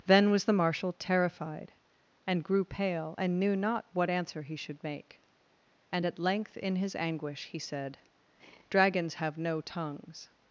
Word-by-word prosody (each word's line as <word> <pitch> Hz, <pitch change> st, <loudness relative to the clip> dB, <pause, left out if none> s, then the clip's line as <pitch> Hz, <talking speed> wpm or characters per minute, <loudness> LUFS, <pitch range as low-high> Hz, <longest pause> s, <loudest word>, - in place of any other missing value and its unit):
Then 200 Hz, +2 st, +9 dB
was 205 Hz, -1 st, +4 dB
the 220 Hz, -, +5 dB
marshal 175 Hz, 0 st, +2 dB
terrified, 175 Hz, -4 st, -1 dB, 0.5 s
and 180 Hz, -3 st, +1 dB
grew 195 Hz, +4 st, +3 dB
pale 170 Hz, -4 st, -3 dB
and 180 Hz, -1 st, +1 dB
knew 200 Hz, +1 st, +3 dB
not 215 Hz, +4 st, 0 dB
what 180 Hz, -1 st, +2 dB
answer 175 Hz, -3 st, -2 dB
he 155 Hz, +2 st, -8 dB
should 150 Hz, 0 st, -9 dB
make, 150 Hz, -2 st, -9 dB, 0.7 s
and 175 Hz, 0 st, +1 dB
at 175 Hz, -, -2 dB
length 190 Hz, +5 st, 0 dB
in 190 Hz, -1 st, -1 dB
his 195 Hz, +1 st, -1 dB
anguish 155 Hz, -3 st, -4 dB
he 165 Hz, -, -8 dB
said, 140 Hz, -2 st, -6 dB, 0.7 s
"Dragons 190 Hz, -4 st, +4 dB
have 160 Hz, -1 st, -3 dB
no 165 Hz, -1 st, -1 dB
tongues." 160 Hz, 0 st, -8 dB
175 Hz, 160 wpm, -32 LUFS, 155-190 Hz, 0.7 s, Then